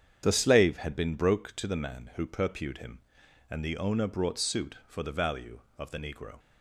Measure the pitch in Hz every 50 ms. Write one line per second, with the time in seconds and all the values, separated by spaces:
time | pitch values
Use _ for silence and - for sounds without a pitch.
0 | _ _ _ _ - 104 98 - - 131 127 117 98 85 73 - - 82 73 -
1 | 85 82 78 71 85 92 104 104 - - - - - 101 95 80 73 67 64 62
2 | 62 - - - 82 80 - - 95 90 - - 78 69 67 - - 58 60 -
3 | _ _ _ - - - - - _ _ - 78 78 80 80 - 92 101 107 113
4 | 107 101 - 92 90 85 - - - - - 92 71 67 - - - - - 85
5 | 76 76 71 85 87 80 71 64 60 58 58 - - _ _ - 73 - - 73
6 | 76 73 69 - - 53 - - _ _ _ _